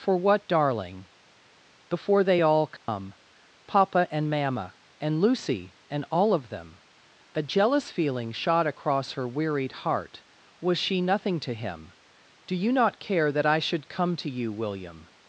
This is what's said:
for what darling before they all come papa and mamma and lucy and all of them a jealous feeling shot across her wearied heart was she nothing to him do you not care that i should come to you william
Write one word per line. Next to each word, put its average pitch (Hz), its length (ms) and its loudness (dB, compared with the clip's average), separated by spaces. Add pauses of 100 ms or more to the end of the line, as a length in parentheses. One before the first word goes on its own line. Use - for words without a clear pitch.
for 190 140 2
what 202 300 2
darling 107 640 0 (760)
before 196 360 2
they 180 180 4
all 156 260 4
come 98 480 -8 (520)
papa 190 440 2
and 151 200 -2
mamma 131 440 -2 (240)
and 156 220 -2
lucy 139 560 0 (140)
and 147 200 -6
all 196 220 2
of 139 160 -2
them 85 320 -12 (560)
a 156 60 0
jealous 208 480 0
feeling 127 420 -2
shot 165 340 0
across 139 460 -2
her 127 160 -4
wearied 143 460 -2 (100)
heart 117 400 -4 (380)
was 175 160 0
she 185 240 -2
nothing 185 380 0
to 131 140 -6
him 87 380 -8 (540)
do 185 100 -4
you 202 160 0
not 247 280 2
care 160 300 2
that 143 160 0
i 156 140 4
should 156 300 -4
come 175 260 -2
to 151 140 -8
you 120 240 -4
william 92 560 -8 (180)